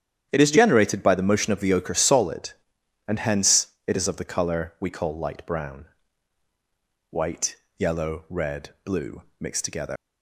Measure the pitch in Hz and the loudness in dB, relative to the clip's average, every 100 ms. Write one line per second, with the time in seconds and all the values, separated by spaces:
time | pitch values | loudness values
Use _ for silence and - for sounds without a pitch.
0 | _ _ _ 135 147 156 233 120 104 101 | _ _ _ 4 6 6 6 6 4 2
1 | 101 92 95 104 - 101 95 92 - 85 | 2 2 2 0 0 -2 2 0 0 0
2 | - 135 90 - - - _ _ _ _ | 4 4 2 -6 -12 -18 _ _ _ _
3 | - - 113 104 95 - - _ - 101 | -6 -4 0 0 2 2 0 _ -4 -2
4 | 92 85 90 - 87 85 80 _ 92 - | -2 -6 -6 -2 0 -2 -4 _ -8 -4
5 | 85 80 76 - - 82 71 69 76 _ | -6 -4 -8 -8 -8 -6 -6 -14 -20 _
6 | _ _ _ _ _ _ _ _ _ _ | _ _ _ _ _ _ _ _ _ _
7 | _ 82 80 82 - - _ _ 90 82 | _ -4 -4 -4 -8 -8 _ _ -2 0
8 | 80 78 - 87 76 71 - _ - 92 | -4 -6 -8 -6 -4 -6 -12 _ -6 -4
9 | 60 - _ _ 73 - - 82 67 67 | -4 -12 _ _ -8 -6 -8 -8 -8 -10
10 | _ _ | _ _